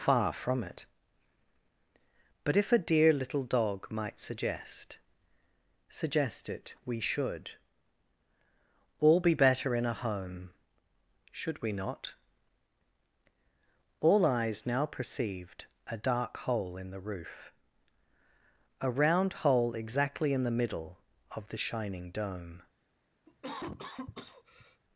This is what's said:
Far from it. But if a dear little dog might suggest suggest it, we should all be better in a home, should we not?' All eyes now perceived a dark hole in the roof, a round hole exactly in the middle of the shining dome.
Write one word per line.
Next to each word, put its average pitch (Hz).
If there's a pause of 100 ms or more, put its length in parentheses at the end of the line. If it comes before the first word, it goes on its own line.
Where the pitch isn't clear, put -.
Far 117
from 127
it. - (1600)
But 147
if 202
a 233
dear 160
little 139
dog 110
might 110
suggest - (920)
suggest 143
it, - (140)
we 120
should 107 (1500)
all 156
be 170
better 131
in 120
a 120
home, 92 (840)
should -
we 110
not?' 101 (1900)
All 185
eyes 117
now 127
perceived 98 (200)
a 113
dark 123 (140)
hole 95
in 95
the 95
roof, 98 (1300)
a 135
round 160 (120)
hole 120
exactly 135
in 131
the 120
middle 90 (380)
of 104
the -
shining 95
dome. 90 (2250)